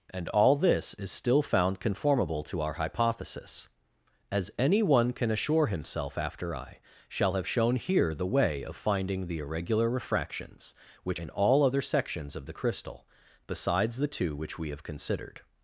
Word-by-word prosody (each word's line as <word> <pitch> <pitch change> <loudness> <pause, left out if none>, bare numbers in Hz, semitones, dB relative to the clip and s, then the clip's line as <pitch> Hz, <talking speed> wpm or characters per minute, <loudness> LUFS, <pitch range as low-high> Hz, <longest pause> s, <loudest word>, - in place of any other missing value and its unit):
And 90 -2 -7
all 115 +7 +6
this 175 +5 +2
is 100 -2 -1
still 130 +4 +4
found 95 -7 +1
conformable 100 - 0
to 90 -4 -4
our 75 0 -2
hypothesis, 115 +9 -2 0.6
as 100 0 -1
any 170 - +4
one 125 - +4
can 120 -2 -1
assure 150 +8 +2
himself 80 -9 -4
after - - -4
I - - -11 0.3
shall 95 -1 0
have 95 -2 -2
shown 120 +1 +2
here 130 - +1
the 85 +4 -4
way 90 - +1
of - - -9
finding 95 -2 -2
the 85 -2 -4
irregular 85 +10 0
refractions 125 0 -4 0.3
which 90 -2 -3
in 85 -3 -6
all 130 +9 +4
other 135 0 +3
sections 70 -10 -1
of 65 - -9
the - - -10
crystal, - - -4 0.4
besides 110 +7 +1
the 145 +2 +1
two 90 - 0
which 80 +4 -7
we 80 -2 -5
have 75 0 -9
considered. 75 -2 -3
100 Hz, 170 wpm, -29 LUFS, 85-125 Hz, 0.6 s, all